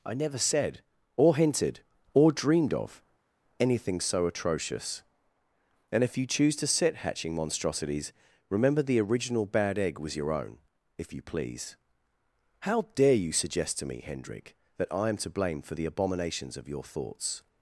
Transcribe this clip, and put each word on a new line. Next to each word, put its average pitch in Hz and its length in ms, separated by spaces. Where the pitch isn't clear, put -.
"I 107 120
never 139 240
said, 113 420
or 151 200
hinted, 131 460
or 156 160
dreamed 147 420
of, 55 300
anything 113 400
so 90 280
atrocious. - 760
And 113 120
if 123 140
you 131 100
choose 147 300
to 151 100
sit - 300
hatching - 360
monstrosities, 76 800
remember 135 340
the 131 180
original 117 460
bad 101 320
egg 90 180
was 76 180
your 76 160
own, 57 280
if - 140
you 67 100
please. 62 540
How 220 240
dare 139 220
you 87 160
suggest - 480
to 73 80
me, 60 140
Hendrik, 64 540
that - 160
I 101 160
am 107 80
to - 140
blame 85 320
for - 100
the 80 140
abominations 85 720
of 64 100
your 71 160
thoughts?" - 580